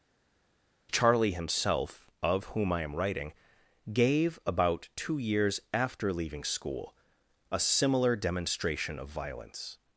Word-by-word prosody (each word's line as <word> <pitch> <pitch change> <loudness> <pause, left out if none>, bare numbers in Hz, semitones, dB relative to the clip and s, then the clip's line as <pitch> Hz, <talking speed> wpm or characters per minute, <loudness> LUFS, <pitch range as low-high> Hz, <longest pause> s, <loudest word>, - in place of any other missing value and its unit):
Charlie 115 -2 +5
himself, 85 -3 -1 0.2
of 95 +1 +1
whom 105 -5 -1
I 85 -1 0
am 75 -1 -7
writing, 90 -5 -2 0.6
gave, 150 +8 +3
about 90 -3 +1
two 160 -2 -3
years 105 -4 +1
after 110 -3 0
leaving 80 -4 -6
school, - - -4 0.6
a - - 0
similar 130 -3 +5
demonstration 85 -5 -2
of 65 +1 -10
violence. 75 -1 -9
100 Hz, 115 wpm, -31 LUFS, 85-120 Hz, 0.6 s, Charlie